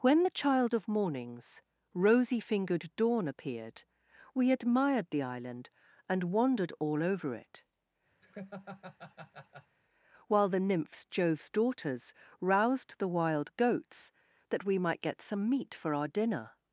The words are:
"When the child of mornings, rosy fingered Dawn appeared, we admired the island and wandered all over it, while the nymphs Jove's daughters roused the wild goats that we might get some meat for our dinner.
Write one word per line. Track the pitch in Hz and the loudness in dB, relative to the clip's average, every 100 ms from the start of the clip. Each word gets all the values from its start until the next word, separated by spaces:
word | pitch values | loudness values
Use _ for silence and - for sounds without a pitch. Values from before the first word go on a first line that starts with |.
"When | 254 311 | 6 6
the | 359 | 4
child | - 285 262 240 | 2 2 2 2
of | 233 - | 0 0
mornings, | 214 190 135 120 120 - - _ _ _ | 0 0 -2 -8 -12 -18 -20 _ _ _
rosy | 180 202 247 247 240 | 2 6 6 4 -2
fingered | - 208 185 180 160 | 0 -2 0 -2 -4
Dawn | - 226 240 160 | -2 0 2 -2
appeared, | - 147 117 113 - _ _ _ - - | -4 -8 -8 -10 -16 _ _ _ -20 -8
we | 262 254 | 0 2
admired | 262 233 247 277 262 180 | 2 2 2 2 0 0
the | 147 | -4
island | 131 123 123 123 127 _ _ _ - | -4 -6 -8 -12 -14 _ _ _ -4
and | 185 180 | -2 0
wandered | 208 254 247 175 - | 2 2 0 -2 -4
all | 151 151 | -2 0
over | 170 190 143 | 0 -2 -4
it, | 110 - - _ _ _ _ _ _ _ 208 196 196 202 190 185 - 170 - 156 143 - 139 _ _ _ _ _ - _ | -6 -12 -20 _ _ _ _ _ _ _ -16 -14 -14 -16 -16 -18 -20 -20 -20 -20 -20 -20 -20 _ _ _ _ _ -20 _
while | 208 202 | 2 4
the | 185 | 2
nymphs | 196 180 - - - | 2 0 -2 -10 -6
Jove's | - 170 156 - | 0 0 0 -2
daughters | 208 240 247 156 123 - - - - | 0 0 -2 -6 -6 -10 -20 -20 -6
roused | 180 196 233 262 - - | 0 2 2 0 -6 -6
the | 190 | -4
wild | 170 165 156 147 - | 0 0 0 -4 -2
goats | 240 180 - - - _ _ _ _ | 0 0 -6 -20 -20 _ _ _ _
that | - 185 | -4 0
we | 190 | 0
might | 175 - | 0 -2
get | 156 - | -4 -6
some | - 202 208 | -8 -4 -2
meat | 269 - | -2 -4
for | - 160 | -6 -2
our | 147 147 | -2 -2
dinner. | 208 226 156 110 _ _ | -2 -2 -4 -8 _ _